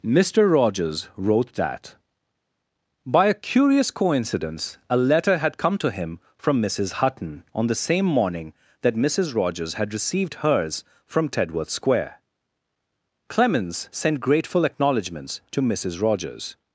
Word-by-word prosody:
Mister 195 +4 +4
Rogers 90 - +2
wrote 110 +5 +1
that, - - -5 1.1
by 155 +9 +5
a 210 - +4
curious 275 +4 +3
coincidence, 115 - -2
a 125 - +2
letter 160 +9 +4
had 155 -1 -2
come 170 +4 +1
to 150 -7 0
him 85 -5 -8 0.2
from 145 -5 +1
Missus 100 -1 -2
Hutton 90 - -2
on 110 +1 -1
the 115 - 0
same 170 - +1
morning 90 - 0 0.3
that 120 -2 +3
Missus 150 +7 0
Rogers 85 -2 -2
had 105 -1 -4
received 175 - -2
hers 145 - 0 0.2
from 160 -1 0
Tedworth 80 - -3
Square. - - -1 1.1
Clemens 85 0 0
sent 155 -4 -1
grateful 155 +5 +2
acknowledgments 105 - -2
to 140 - 0
Missus 90 -8 -2
Rogers. 105 -4 -2
125 Hz, 135 wpm, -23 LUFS, -, 1.1 s, by